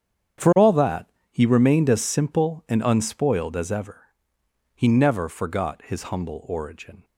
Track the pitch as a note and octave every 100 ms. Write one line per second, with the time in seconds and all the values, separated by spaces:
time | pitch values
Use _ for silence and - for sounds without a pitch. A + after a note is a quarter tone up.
0 | _ _ _ _ E3+ F3 G#3+ D3+ C3 E2
1 | - _ _ - A#2 A#2+ C3 D3+ C#3+ A2+
2 | - - D3 - D#3+ D#3+ _ A2+ A#2 A2+
3 | G#2+ - C#3+ F#2+ E2 E2+ E2+ G#2 G2 -
4 | _ _ _ _ _ _ _ _ B2 A#2
5 | C#3+ G#2+ E2 - F2 G2 E2+ - - -
6 | - F#2 E2 D2+ - F2 D2 D#2+ - F#2
7 | _